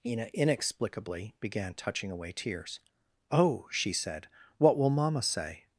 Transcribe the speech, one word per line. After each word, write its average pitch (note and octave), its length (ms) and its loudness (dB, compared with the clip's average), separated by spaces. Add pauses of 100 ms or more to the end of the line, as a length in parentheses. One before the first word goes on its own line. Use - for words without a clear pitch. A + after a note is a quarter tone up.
Ina A2+ 280 -2
inexplicably G#2+ 1040 -2
began G2 340 -4
touching - 380 -4
away F2 200 -8
tears. - 480 -8 (500)
"Oh," D3 400 4
she - 220 -2
said, D#2 360 -6 (300)
"what D3 180 8
will C#3 140 4
mamma D3 320 0
say?" - 420 -4 (140)